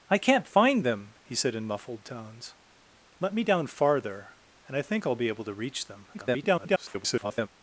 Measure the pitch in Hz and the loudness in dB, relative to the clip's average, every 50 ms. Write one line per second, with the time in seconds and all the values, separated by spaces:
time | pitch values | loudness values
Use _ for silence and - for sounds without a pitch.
0 | _ _ 190 208 - - 269 240 - - - 196 226 262 285 233 131 123 113 101 | _ _ 2 4 6 6 4 4 2 4 4 6 6 6 4 4 2 0 0 -2
1 | 101 101 - - _ - 127 - - 131 113 113 110 107 104 101 - - 120 110 | -6 -16 -20 -20 _ -6 -6 -2 -2 0 -2 -2 -4 -4 -4 -6 -6 -12 -14 -14
2 | - - 127 117 110 110 113 117 - - - _ _ _ _ _ _ _ _ _ | -14 -14 -14 -14 -14 -16 -16 -18 -18 -20 -20 _ _ _ _ _ _ _ _ _
3 | _ _ _ _ 175 196 196 220 226 220 196 175 151 - - - 147 143 147 135 | _ _ _ _ -6 -4 -2 -2 2 2 2 2 2 -4 0 2 4 4 4 2
4 | - 104 95 101 101 - - _ _ _ _ _ _ - 131 139 143 - 214 220 | 0 -4 -8 -8 -14 -16 -20 _ _ _ _ _ _ -6 -6 -6 -4 -2 -4 -2
5 | - 156 123 117 120 113 110 107 110 107 101 101 113 135 - - - - 101 101 | 0 -2 0 0 0 -2 -2 -4 -6 -8 -6 -6 -8 -6 -6 -8 -10 -10 -14 -20
6 | 101 - - 101 - - 123 135 - 202 185 175 - 180 196 - - - - 98 | -20 -18 -16 -8 -2 -2 -2 0 2 2 2 2 2 0 0 0 0 -8 -10 -6
7 | - - - 117 - 104 - - 110 - _ _ | -4 -2 -2 -2 -2 -2 -2 -2 -4 -4 _ _